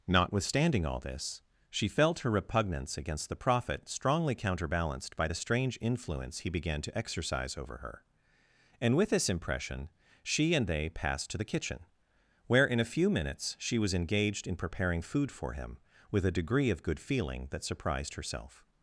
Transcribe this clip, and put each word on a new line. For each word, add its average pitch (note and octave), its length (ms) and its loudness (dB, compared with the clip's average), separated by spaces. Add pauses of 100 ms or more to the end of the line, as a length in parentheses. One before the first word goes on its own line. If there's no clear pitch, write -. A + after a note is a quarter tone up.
Notwithstanding G2+ 760 4
all B1+ 140 -2
this, - 420 -8 (280)
she - 180 -2
felt D#3 320 4
her B2 120 0
repugnance F#2+ 680 0
against D2+ 320 -4
the - 60 -2
prophet B2 520 -2
strongly D3 480 0
counterbalanced E2+ 800 -2
by E2 120 0
the D#2+ 100 -2
strange B2 460 0
influence E2 600 -4
he - 80 -4
began D#2 340 -2
to - 140 -6
exercise C#2+ 600 -4
over B1+ 220 -10
her; - 260 -12 (760)
and A#2+ 140 4
with G3+ 140 4
this - 200 2
impression C#2 600 -4 (340)
she D#3+ 320 2
and A2+ 140 2
they D#2 200 0
passed - 420 -4
to - 60 -6
the G#2 80 -2
kitchen, - 360 -4 (680)
where B2+ 180 8
in A#2+ 140 2
a A#2 140 2
few F#3 180 4
minutes D2+ 480 -2
she - 180 -2
was G#2 160 4
engaged G#2 540 2
in - 80 -2
preparing F2 460 0
food C#3+ 320 -2
for - 180 -6
him, A#1+ 280 -10 (340)
with G2 120 2
a F#2 60 4
degree G#2 400 2
of E2 100 0
good D#2 200 -2
feeling C#2 500 -2
that D#2+ 140 -6
surprised C#2+ 500 -4
herself. - 500 -10 (180)